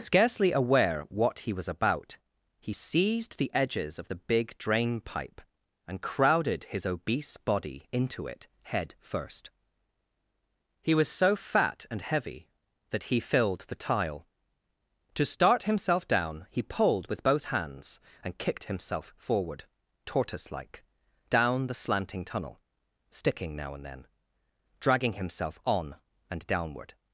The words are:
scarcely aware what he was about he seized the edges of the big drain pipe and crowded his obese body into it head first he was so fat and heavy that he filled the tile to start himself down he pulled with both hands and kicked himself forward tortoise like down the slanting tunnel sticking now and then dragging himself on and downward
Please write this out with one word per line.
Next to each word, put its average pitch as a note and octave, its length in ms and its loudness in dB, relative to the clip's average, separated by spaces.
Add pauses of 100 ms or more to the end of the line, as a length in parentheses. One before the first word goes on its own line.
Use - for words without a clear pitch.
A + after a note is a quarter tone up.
scarcely G3+ 500 4
aware A#2+ 580 4
what A2 300 0
he A2 140 -2
was F#2 160 -4
about F2 480 0 (420)
he G#2+ 140 -6
seized G#3+ 640 0
the C3+ 160 -2
edges G#2 460 -2
of - 100 -12
the F#2 100 -6
big A2+ 440 0
drain A#2 420 2
pipe - 400 -10 (460)
and F#2 160 -6
crowded C3+ 640 2
his G2 200 -4
obese G#2+ 500 -2
body D#2+ 560 -2
into B2 360 -2
it A#1+ 200 -12 (140)
head F2 380 -6
first - 500 -8 (1300)
he D#3+ 100 4
was D#3 160 6
so F#3+ 260 4
fat - 540 0
and A2+ 140 -6
heavy G2+ 480 -4 (400)
that A2 140 -4
he B2 140 2
filled G#2+ 420 2
the - 200 -10
tile F2 460 -2 (880)
to D3 100 2
start G3+ 380 4
himself F#3+ 440 0
down E2+ 440 0
he B2 100 -2
pulled B2+ 480 2
with - 140 -4
both C#3+ 220 2
hands C#2+ 540 -6 (240)
and F2+ 140 -6
kicked - 280 -4
himself - 520 -4
forward F2 460 -2 (420)
tortoise - 460 -2
like - 320 -12 (480)
down B2 340 4
the B2 140 -2
slanting G2 440 -2
tunnel E2 360 -6 (500)
sticking - 460 -2
now C#2+ 180 -6
and C#2 100 -12
then C2 220 -12 (760)
dragging B2+ 340 2
himself E2+ 520 -4
on E2+ 300 0 (340)
and F2 200 -6
downward D#2+ 460 -4 (180)